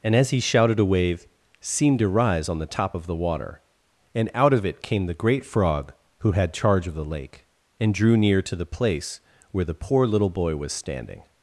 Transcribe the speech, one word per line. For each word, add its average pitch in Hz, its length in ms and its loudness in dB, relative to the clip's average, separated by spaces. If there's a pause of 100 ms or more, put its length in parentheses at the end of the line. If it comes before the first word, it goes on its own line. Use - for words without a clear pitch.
And 110 120 2
as 131 160 4
he 135 80 0
shouted 113 400 2
a 104 60 6
wave 90 420 0 (320)
seemed 143 400 2
to 110 80 2
rise 95 420 2
on 82 100 -2
the 80 60 -4
top 95 320 -4
of 85 100 -8
the 85 100 -4
water, 82 460 -4 (540)
and 113 180 -2
out 135 200 4
of 107 120 2
it 82 160 -4
came 98 260 -2
the 87 60 -4
great 123 320 -2
frog 78 480 0 (260)
who 107 120 2
had 87 220 0
charge 95 340 0
of 80 80 -8
the 76 100 -6
lake, 76 420 -12 (320)
and 110 140 2
drew 110 240 4
near 101 240 4
to - 140 -8
the 85 100 -6
place - 540 -4 (320)
where 92 140 -2
the 80 100 -6
poor 131 320 0
little 104 220 2
boy 85 260 -2
was 73 160 -8
standing. 58 520 -10 (200)